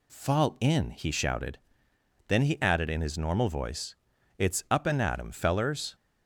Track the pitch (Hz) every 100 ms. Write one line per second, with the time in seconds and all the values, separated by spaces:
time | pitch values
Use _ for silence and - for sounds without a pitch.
0 | _ - - 147 143 - 127 160 62 -
1 | - - 71 62 64 - _ _ _ _
2 | _ _ - 107 143 - 107 82 80 80
3 | 78 78 78 92 117 76 62 64 - -
4 | _ _ _ - 95 - - 143 170 143
5 | 98 60 58 - 85 92 123 151 - -
6 | _ _